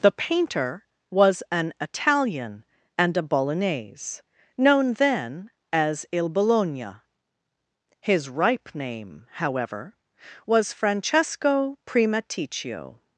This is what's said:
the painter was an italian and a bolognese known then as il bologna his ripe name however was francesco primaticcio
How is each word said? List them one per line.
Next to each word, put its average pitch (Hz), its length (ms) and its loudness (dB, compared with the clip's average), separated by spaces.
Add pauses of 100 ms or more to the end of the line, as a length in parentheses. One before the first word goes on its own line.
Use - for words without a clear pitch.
the 202 100 8
painter 190 720 -2 (260)
was 190 400 4
an 165 280 -2
italian 151 840 -2 (340)
and 175 200 2
a 180 40 2
bolognese 147 1000 -2 (360)
known 269 360 4
then 196 580 -2 (220)
as 156 400 0
il 170 160 0
bologna 165 680 0 (1000)
his 165 300 0
ripe 175 460 -2
name 113 600 -8
however 131 600 -4 (540)
was 220 260 2
francesco 277 1120 0
primaticcio 139 1160 -2 (160)